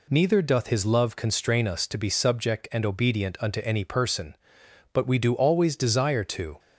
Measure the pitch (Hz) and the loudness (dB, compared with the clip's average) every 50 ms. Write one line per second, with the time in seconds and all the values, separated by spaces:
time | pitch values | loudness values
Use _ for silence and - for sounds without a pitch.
0 | _ - 135 151 180 185 220 202 170 139 135 123 - - 120 107 95 107 113 120 | _ 2 2 2 4 4 4 2 4 2 0 0 2 0 -2 0 2 2 4 4
1 | 123 117 - - - 113 - - - - 117 120 117 101 87 - - - - 104 | 2 2 -2 -4 -4 -2 -2 -2 0 0 0 2 0 0 -2 -4 -6 -6 -4 -4
2 | 107 98 - - - 127 120 117 - 117 110 - - - - 117 110 104 95 - | -4 -2 -2 0 0 0 0 0 -2 -4 -4 -4 -6 -6 -4 -2 -2 -2 0 0
3 | 123 123 113 107 98 95 90 - - 107 101 110 - 113 110 107 95 - - 127 | 0 0 2 0 -2 -4 -4 -4 -6 -4 -4 -4 -4 -2 -2 -2 -4 -2 -2 -2
4 | 123 107 - - 82 76 - _ _ _ _ - - - - - _ _ _ 147 | 0 0 -2 -6 -8 -12 -14 _ _ _ _ -20 -20 -20 -20 -20 _ _ _ -2
5 | 113 127 131 127 113 120 120 - 131 147 170 170 175 165 143 - 131 117 107 127 | 0 2 0 2 2 0 2 2 2 2 4 4 2 0 0 0 -2 0 0 0
6 | 131 151 143 117 95 - - - 87 78 73 - _ _ _ | 0 0 0 -2 -4 -4 -6 -8 -8 -8 -10 -16 _ _ _